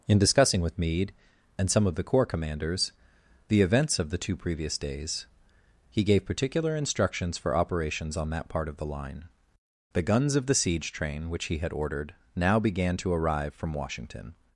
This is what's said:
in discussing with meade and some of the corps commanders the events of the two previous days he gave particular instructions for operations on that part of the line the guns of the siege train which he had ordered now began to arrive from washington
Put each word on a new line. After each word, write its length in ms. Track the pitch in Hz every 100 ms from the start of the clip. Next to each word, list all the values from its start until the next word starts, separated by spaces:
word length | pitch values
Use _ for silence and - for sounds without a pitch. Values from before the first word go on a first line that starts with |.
| -
in 100 | 104
discussing 440 | 98 - 139 98
with 180 | 82 -
meade 340 | 82 85 98 - _ _ _ -
and 120 | 92
some 160 | 110
of 100 | 98
the 80 | 82
corps 220 | 87 131
commanders 680 | 127 85 78 76 78 92 - _ _ _ _ _ _
the 120 | 107
events 380 | 90 117 151 -
of 100 | 78
the 80 | -
two 180 | -
previous 420 | 90 90 78 76 -
days 500 | 71 69 76 - - _ _ _ _ _ _
he 140 | -
gave 220 | 98 98
particular 500 | - 95 104 165 160
instructions 640 | 156 143 - 98 - 87 -
for 180 | 87
operations 600 | 73 87 87 78 - 78
on 140 | 78 78
that 200 | 80 -
part 200 | 82 78
of 80 | 76
the 80 |
line 400 | 76 71 67 73 82 _ _ _ _ _ _
the 80 | 90
guns 340 | 85 110 143
of 100 | 139
the 100 | 131
siege 360 | 135 95 82 -
train 360 | - 76 73 82
which 160 | 85
he 120 | - 78
had 160 | 85
ordered 420 | 71 73 71 76 - _
now 240 | 90 87 110
began 360 | 107 90 90 90
to 160 | 92
arrive 400 | 85 80 76 73
from 200 | - 85
washington 600 | 73 67 - 58 57 55 - _